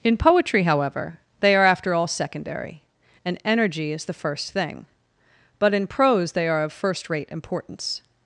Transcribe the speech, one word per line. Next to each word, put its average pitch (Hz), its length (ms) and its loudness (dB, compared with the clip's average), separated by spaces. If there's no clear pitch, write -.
In 233 140 2
poetry, 330 460 4
however, 151 560 -2
they 202 140 4
are 190 100 6
after 185 280 2
all 170 140 0
secondary, - 760 -8
and 180 220 -4
energy 175 460 0
is 156 140 -8
the 180 80 -6
first - 380 -6
thing; 151 360 -6
but 202 140 4
in 202 120 0
prose 214 460 2
they 170 160 -2
are 160 160 0
of 151 100 -6
first - 360 -4
rate 151 220 -4
importance. - 720 -8